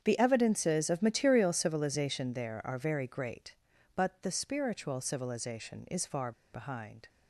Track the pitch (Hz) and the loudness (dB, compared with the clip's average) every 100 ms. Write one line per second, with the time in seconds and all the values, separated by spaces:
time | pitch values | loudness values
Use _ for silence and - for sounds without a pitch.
0 | - 208 247 262 233 208 165 156 156 175 | 2 4 4 6 4 4 2 2 2 2
1 | 220 - 277 254 180 165 175 156 147 139 | 2 4 6 6 6 2 0 0 0 0
2 | 139 - 127 123 113 110 - 127 156 151 | -2 -2 -4 -4 -6 -6 -6 -4 -2 -2
3 | 127 - 123 - - _ _ _ _ - | -4 -4 -6 -8 -16 _ _ _ _ -2
4 | 190 _ 196 - - 285 269 196 - 131 | -2 _ -6 -4 -4 -2 -2 -4 -4 -4
5 | - 139 123 120 123 113 - 107 117 180 | -4 -4 -4 -6 -6 -8 -10 -12 -6 -6
6 | - 143 123 117 _ - 117 123 104 110 | -4 -4 -6 -8 _ -12 -8 -8 -10 -16
7 | - _ | -20 _